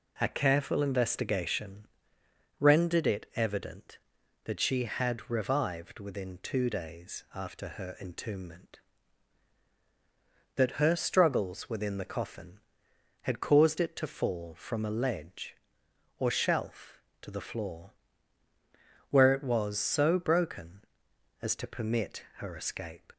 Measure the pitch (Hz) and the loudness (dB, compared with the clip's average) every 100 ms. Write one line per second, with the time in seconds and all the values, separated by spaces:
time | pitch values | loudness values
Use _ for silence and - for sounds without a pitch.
0 | _ - 113 - 143 143 - 147 143 127 | _ -4 -4 0 2 2 2 0 2 2
1 | 120 - 101 98 85 - 101 98 - _ | 0 0 -2 -2 -2 -4 -6 -14 -18 _
2 | _ _ _ _ _ _ 143 151 170 170 | _ _ _ _ _ _ 6 6 6 2
3 | 143 104 - - 113 101 85 82 - - | 2 0 -4 -2 0 0 -4 -12 -18 -20
4 | _ _ _ _ - 104 - 131 120 - | _ _ _ _ -8 -2 0 0 -2 -2
5 | 123 117 - 117 101 143 110 85 85 - | -2 -2 -2 -2 0 0 0 -4 -10 -10
6 | 101 95 95 90 - 131 123 101 80 82 | -8 -6 -8 -8 -4 0 0 -2 -4 -12
7 | 87 - - 98 92 - 95 - 92 - | -12 -14 -10 -8 -8 -8 -10 -8 -8 -8
8 | 95 87 - 98 90 85 - - _ _ | -10 -8 -8 -6 -8 -12 -20 -20 _ _
9 | _ _ _ _ _ _ _ _ _ _ | _ _ _ _ _ _ _ _ _ _
10 | _ _ _ _ _ - 127 - 151 170 | _ _ _ _ _ 2 2 4 2 4
11 | - - 165 123 95 90 - 110 104 98 | 2 4 6 4 0 -6 -8 -4 -2 -2
12 | 95 - 101 - 87 101 _ _ _ _ | -4 -4 -6 -8 -16 -18 _ _ _ _
13 | _ _ - - - 147 156 - 170 - | _ _ -4 -4 6 8 8 4 -4 -4
14 | 147 - 113 87 85 82 - 110 107 107 | -10 -2 -2 -2 -8 -12 -6 -4 -2 0
15 | 131 87 80 - - - _ _ _ _ | -2 -2 -8 -12 -14 -14 _ _ _ _
16 | _ _ 127 - - 160 - - - - | _ _ -2 0 0 0 -2 -14 -20 -20
17 | _ _ - 98 - 117 101 82 95 _ | _ _ -8 -8 -6 -4 -4 -6 -14 _
18 | _ _ _ _ _ _ _ _ _ - | _ _ _ _ _ _ _ _ _ -20
19 | _ 139 131 135 135 117 104 101 - - | _ 8 8 6 2 0 0 -4 -2 2
20 | 151 180 175 170 170 - 85 95 _ _ | 4 2 2 2 0 -6 -12 -16 _ _
21 | _ _ _ _ 110 - - - 110 117 | _ _ _ _ -6 -4 -6 -4 0 0
22 | 104 - - - 101 80 - - 85 82 | -2 -8 -18 -10 -10 -6 -8 -8 -10 -12
23 | - | -20